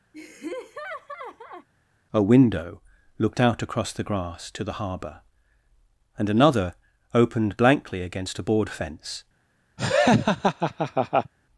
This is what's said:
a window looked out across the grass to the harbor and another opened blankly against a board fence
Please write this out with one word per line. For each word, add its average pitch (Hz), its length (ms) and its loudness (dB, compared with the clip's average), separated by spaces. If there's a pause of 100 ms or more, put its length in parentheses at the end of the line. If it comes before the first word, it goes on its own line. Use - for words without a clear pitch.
(2000)
a 107 120 2
window 95 580 4 (380)
looked 110 200 0
out 120 220 2
across 104 300 -6
the - 120 -8
grass 90 480 -6
to - 120 -10
the 98 180 -8
harbor 92 380 -8 (1000)
and 104 100 0
another 107 460 4 (400)
opened 117 440 2
blankly 120 440 2
against 92 360 -8
a - 40 -8
board 107 280 2
fence - 540 -10 (2250)